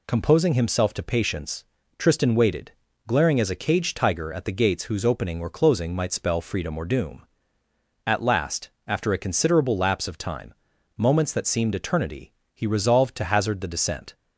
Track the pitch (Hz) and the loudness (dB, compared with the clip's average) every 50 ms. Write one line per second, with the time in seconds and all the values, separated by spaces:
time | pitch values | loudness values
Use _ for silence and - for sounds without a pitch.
0 | _ - - 113 - - 151 165 165 180 - 127 120 110 - - 110 104 - - | _ 0 -2 0 4 6 4 6 6 2 2 2 2 2 2 2 2 0 0 -4
1 | - - - 120 107 - - 80 73 - - - _ _ _ _ _ _ _ - | -6 -2 -2 0 0 0 -4 -6 -8 -10 -12 -12 _ _ _ _ _ _ _ 0
2 | - 170 151 - 147 123 110 113 117 104 80 71 - - _ _ _ _ _ _ | 2 2 2 4 2 2 4 4 4 2 2 -2 -12 -14 _ _ _ _ _ _
3 | _ 110 117 135 165 165 147 127 107 95 92 - - - 160 180 170 - - - | _ -2 2 2 4 4 4 2 2 0 -2 -4 0 0 0 0 0 -4 -4 0
4 | - 110 87 80 80 80 - 90 - - 95 98 120 104 90 - - - 110 98 | 0 0 0 0 -6 -8 -8 -6 -6 -6 0 2 2 2 2 0 -4 -4 -4 0
5 | 101 117 123 - 104 90 82 85 85 80 - - 156 160 127 87 85 82 87 92 | 0 0 0 0 -4 -4 -4 -6 -6 -8 -2 2 2 2 4 2 -2 -4 -2 -4
6 | 92 90 - - - 92 85 85 - - - 95 82 82 78 80 82 87 127 131 | -4 -4 -6 -4 -2 -2 -2 -2 -4 -4 -4 -4 -4 -4 -6 -6 -4 -2 -2 -2
7 | 95 69 57 - - _ _ _ _ _ _ _ _ _ _ _ _ _ _ _ | -2 -4 -8 -16 -20 _ _ _ _ _ _ _ _ _ _ _ _ _ _ _
8 | _ 110 110 - 113 120 117 87 71 - - - - - _ _ _ - 104 98 | _ -2 -2 0 2 2 2 0 0 -4 -8 -10 -10 -14 _ _ _ -6 -6 -2
9 | - 110 98 90 - 95 90 - - 160 175 160 139 127 110 92 92 95 95 - | 0 -2 -2 0 -2 -4 -2 0 2 4 2 2 2 2 0 0 2 0 0 -2
10 | - 98 82 _ - 92 78 62 - 55 - _ _ _ _ _ _ _ _ - | -4 -10 -10 _ -8 -8 -8 -8 -12 -16 -20 _ _ _ _ _ _ _ _ 0
11 | 104 123 147 160 156 143 - 113 - - - 120 113 110 98 92 - - - 170 | 2 2 4 2 0 0 -2 -4 -2 -2 -2 0 0 0 -2 -4 -4 -2 -2 -2
12 | 113 76 69 67 - - _ _ _ _ _ _ 117 107 107 104 95 120 120 127 | -2 -2 -6 -12 -14 -18 _ _ _ _ _ _ -2 0 0 0 4 4 4 4
13 | 135 127 _ - 87 85 104 104 98 104 104 90 90 85 82 - - - 80 65 | 4 2 _ -8 -2 2 2 2 2 0 -4 -4 -6 -8 -4 -4 -4 -4 -4 -6
14 | - - - _ _ _ _ | -8 -18 -20 _ _ _ _